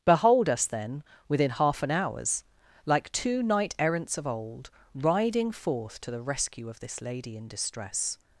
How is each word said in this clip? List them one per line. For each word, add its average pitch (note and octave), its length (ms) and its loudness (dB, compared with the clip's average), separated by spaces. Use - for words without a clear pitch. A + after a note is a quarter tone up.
Behold G#3+ 440 8
us A#2+ 160 2
then A#2+ 380 -6
within C#3+ 240 4
half D3 320 2
an C#3+ 80 -2
hours, D3+ 520 -2
like D3 260 2
two B3 320 0
knight G#3 340 0
errants E3 400 0
of D3 80 -8
old, A2+ 440 -6
riding G#3+ 560 2
forth A#2+ 500 -4
to - 100 -10
the A#2+ 100 -6
rescue A#2+ 480 -6
of A2+ 100 -14
this - 220 -12
lady B2 360 -8
in A2 100 -12
distress. - 720 -6